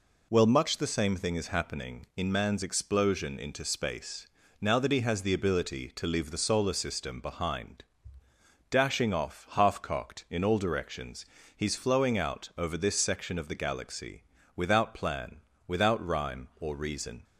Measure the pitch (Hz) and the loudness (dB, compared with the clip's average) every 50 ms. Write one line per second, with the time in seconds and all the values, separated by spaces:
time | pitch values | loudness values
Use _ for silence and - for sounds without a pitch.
0 | _ _ _ _ _ _ 110 113 113 110 123 147 160 - - - 156 - - - | _ _ _ _ _ _ 6 8 8 8 8 6 4 2 -2 -2 -2 -2 0 0
1 | 107 98 98 87 92 90 85 82 73 - - 87 78 - - 71 64 64 60 60 | 2 2 0 0 0 -2 -2 -2 -4 -2 -2 -2 -2 -2 -6 -8 -8 -8 -10 -12
2 | - _ _ - 92 95 95 98 104 104 104 95 95 85 - - - _ 101 101 | -16 _ _ -2 -2 0 2 2 2 2 0 -2 -2 -2 -4 -4 -2 _ 2 4
3 | 101 101 95 85 87 71 69 65 69 73 71 - 78 - - - 80 69 64 - | 4 4 2 0 -2 -6 -6 -8 -8 -10 -8 -8 -6 -6 -4 -2 -4 -4 -4 -6
4 | - - - - - _ _ _ _ _ _ _ 104 104 113 127 127 135 139 131 | -10 -12 -12 -14 -14 _ _ _ _ _ _ _ 2 2 2 4 4 2 2 2
5 | 113 120 110 98 92 98 92 82 98 98 92 87 82 - - 65 65 64 _ - | 2 0 0 0 2 2 2 4 4 2 4 2 0 -2 -6 -8 -8 -10 _ -6
6 | - 85 82 85 78 73 82 82 - - 110 107 104 98 85 - - 71 - - | -4 0 0 0 -2 -2 -4 -4 0 2 2 2 2 2 -2 -2 -4 -4 -6 -6
7 | - 67 62 62 - 73 - - 87 82 71 64 55 50 - - - _ _ _ | -8 -8 -10 -8 -10 -10 -6 -4 -2 -2 -2 -4 -8 -12 -18 -20 -20 _ _ _
8 | _ - - - _ _ _ _ _ _ _ _ _ _ - 131 135 135 - - | _ -20 -20 -20 _ _ _ _ _ _ _ _ _ _ 2 2 4 4 2 0
9 | 127 110 92 82 73 67 - - - - - 104 104 98 - - - - 80 65 | 2 2 2 0 0 -2 -6 -18 -20 -6 2 4 4 4 4 0 -6 -4 -4 -4
10 | 58 - - - - _ 82 85 95 104 113 104 98 87 78 69 64 - - - | -4 -6 -14 -18 -12 _ -4 0 2 2 2 2 2 0 -2 -2 -4 -6 -12 -12
11 | 64 62 62 - - _ - - - - _ _ 107 101 - - - 127 127 135 | -12 -12 -12 -16 -16 _ -20 -20 -20 -20 _ _ -2 -2 -2 -2 0 2 2 4
12 | 135 127 117 101 82 71 64 - - - _ - 87 80 82 82 87 101 - - | 4 2 2 0 0 -2 -4 -8 -12 -14 _ -4 -4 -4 -2 0 0 0 2 0
13 | - - 95 - - - 92 87 76 76 82 71 78 71 67 64 62 - - - | 0 0 -2 -4 -6 -6 -6 -6 -4 -6 -6 -4 -4 -4 -4 -4 -8 -10 -12 -12
14 | - 55 50 52 _ _ _ _ _ _ _ - 90 87 104 110 113 - - - | -12 -12 -14 -16 _ _ _ _ _ _ _ -4 2 4 4 4 2 0 -6 -4
15 | - 85 71 65 60 - 73 76 _ _ _ _ _ - 90 87 104 107 117 - | -4 -4 -2 -4 -6 -10 -14 -20 _ _ _ _ _ -4 2 4 4 4 4 2
16 | 87 85 82 76 73 69 64 65 64 - _ _ 85 76 73 69 76 76 76 71 | 0 -2 0 0 0 -4 -6 -10 -14 -16 _ _ -6 -6 -4 -4 -4 -4 -4 -6
17 | - 64 58 67 71 _ _ | -8 -10 -10 -12 -16 _ _